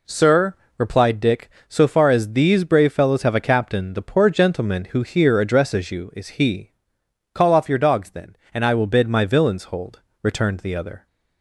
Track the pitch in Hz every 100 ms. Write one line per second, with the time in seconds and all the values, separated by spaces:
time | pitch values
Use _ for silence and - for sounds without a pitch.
0 | - - 156 160 190 - _ - 117 131
1 | 120 110 117 117 - _ _ - 151 160
2 | 147 123 107 113 160 202 170 156 147 -
3 | 135 135 127 110 - 127 120 101 92 95
4 | - 190 208 175 180 175 110 90 95 127
5 | 123 180 151 110 104 127 135 101 87 90
6 | 90 - - - 139 98 113 _ _ _
7 | _ _ _ - 175 160 - 131 147 120
8 | 95 87 87 _ _ 117 120 120 107 123
9 | 117 113 101 139 151 95 - 90 90 _
10 | _ _ 107 - 107 95 95 87 92 101
11 | _ _ _ _